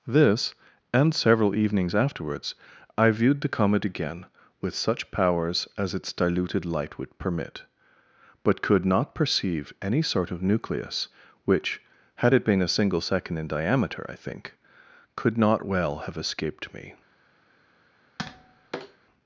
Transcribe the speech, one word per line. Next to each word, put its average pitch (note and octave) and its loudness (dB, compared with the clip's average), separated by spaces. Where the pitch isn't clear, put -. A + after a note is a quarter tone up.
This, A#2+ 4
and D3+ 4
several A2+ 4
evenings G2+ 2
afterwards, E2+ -2
I A2+ 6
viewed B2 2
the C#3 -4
comet G#2 2
again F2 -6
with F#2+ -4
such - -4
powers F2 0
as F#2+ -4
its F2+ -6
diluted F2+ 0
light D#2+ -4
would - -12
permit, E2+ -6
but G2+ 2
could F#2+ 4
not F#2+ 2
perceive F2 -2
any A2+ 0
sort F#2 -2
of F2 -6
nucleus F#2 -2
which, - 0
had B2 4
it B2+ 4
been G2 4
a F2 0
single F#2+ 0
second E2+ -4
in D#2+ -6
diameter, E2 -2
I - -12
think, - -14
could A2 0
not A2 2
well E2+ -2
have E2 -10
escaped - -8
me. - -16